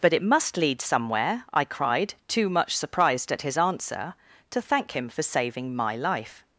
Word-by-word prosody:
"But 175 -2 +6
it - - +3
must 295 - +3
lead 145 -7 +2
somewhere!" 115 - 0
I - - +4
cried, - - -1
too 220 -4 +2
much 170 -2 +1
surprised 150 -5 +2
at - - -2
his 140 -1 -3
answer 175 +3 -1 0.3
to 250 - -2
thank 280 +2 -1
him 120 -2 -3
for 155 - -4
saving 125 -1 -2
my 115 -2 -1
life. - - -4
155 Hz, 180 wpm, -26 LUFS, 125-190 Hz, 0.3 s, But